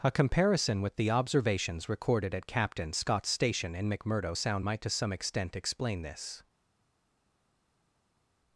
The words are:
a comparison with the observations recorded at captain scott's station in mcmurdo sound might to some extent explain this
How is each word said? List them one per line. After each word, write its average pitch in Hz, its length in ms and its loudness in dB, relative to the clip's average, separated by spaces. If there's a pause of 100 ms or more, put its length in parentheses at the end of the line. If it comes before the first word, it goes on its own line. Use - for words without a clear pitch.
a 139 60 4
comparison 151 720 4
with 101 140 0
the 110 160 2
observations 110 760 0
recorded 104 460 0
at 92 140 -6
captain 98 440 -2
scott's - 380 0
station 101 480 0
in 101 140 0
mcmurdo 101 480 -2
sound 101 280 -2
might 104 200 -2
to 117 80 -4
some 104 240 -2
extent 92 420 -4
explain 101 460 -4
this - 420 -10 (2000)